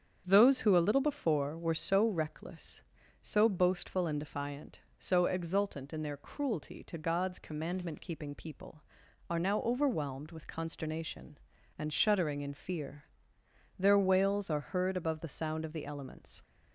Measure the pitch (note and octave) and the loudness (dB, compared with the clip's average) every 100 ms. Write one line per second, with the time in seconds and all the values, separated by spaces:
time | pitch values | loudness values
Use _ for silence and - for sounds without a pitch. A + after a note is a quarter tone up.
0 | _ _ F3+ G3 B3+ C4 G#3+ F3+ E3+ C4 | _ _ 4 8 8 6 4 6 6 2
1 | C#4+ - E3+ D3+ C#3 E3 E3+ D#3+ - G3 | 2 0 2 2 0 -2 -2 0 2 4
2 | A3+ F3 D3+ - - D#3+ - - _ _ | 4 0 -2 -6 -14 -12 -16 -18 _ _
3 | - _ - G#3 A3 F3 F3+ F#3 - F#3+ | -20 _ 0 4 4 4 2 2 -2 -2
4 | E3+ D3 C#3+ D3 C#3+ C#3+ D3+ - _ _ | 0 -2 -4 -6 -4 -6 -10 -18 _ _
5 | - F3+ F3+ F3+ E3+ F#3+ G3+ C#3+ C3+ D#3 | 2 4 4 0 0 0 0 -6 -6 -6
6 | D3+ C#3+ - - C#4+ F#3 - - - D#3+ | -4 -6 -10 -4 -2 -2 -4 -14 -8 -4
7 | D#3+ E3+ F#3 F3+ - D3+ D#3+ F#3 F3 D3+ | -2 0 -2 -6 -8 -4 -2 -2 -4 -6
8 | - E3 D3 C#3+ E3 - - D#3 - - | -8 -6 -6 -6 -10 -10 -14 -14 -20 -20
9 | - _ - E3 F3+ G#3 - B3 C#4+ F3+ | -20 _ -4 -2 0 0 0 2 2 0
10 | C#3+ C3+ D#3 D#3+ - - E3 - D#3 D#3+ | -2 -6 -10 -12 -10 -6 -6 -4 -4 -4
11 | D#3+ - C3+ D3+ - _ _ - D3+ - | -6 -10 -14 -18 -20 _ _ -6 -4 0
12 | - G3+ D#3 C#3+ C#3+ C#3+ - F3 C#3+ D3 | 2 4 2 0 -4 -6 -4 -4 -4 -10
13 | _ _ _ _ _ _ _ - F#3+ G3+ | _ _ _ _ _ _ _ 0 4 6
14 | F#3+ F#3 G3 G3+ G3 D3+ - F3+ F#3 F#3 | 6 4 4 0 -2 -4 0 0 0 0
15 | E3 D#3+ D#3+ - D#3 D#3 D#3 D#3 - C#3+ | -2 -4 -6 -4 -4 -2 -4 -6 -6 -8
16 | C3 B2 - - - _ _ | -8 -12 -14 -16 -16 _ _